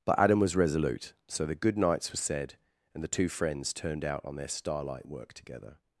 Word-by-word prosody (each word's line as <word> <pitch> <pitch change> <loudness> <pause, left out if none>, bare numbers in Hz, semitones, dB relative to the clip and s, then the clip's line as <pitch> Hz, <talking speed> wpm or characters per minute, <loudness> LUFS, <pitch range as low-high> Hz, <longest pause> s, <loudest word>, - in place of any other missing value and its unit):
But - - +3
Adam 105 +1 +7
was 95 -3 +3
resolute, 80 -8 +1
so 80 - -2
the 80 +1 -3
good 110 +8 +1
nights 90 -4 +2
were - - -6
said, 70 -2 -2 0.4
and 80 - -9
the - - -4
two 90 +1 +1
friends 70 -4 -2
turned 75 -1 -5
out 70 -3 -3
on 70 - -9
their 70 0 -7
starlight 70 -4 -5
work - - -13
together. 60 - -16
75 Hz, 210 wpm, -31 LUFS, 70-90 Hz, 0.4 s, Adam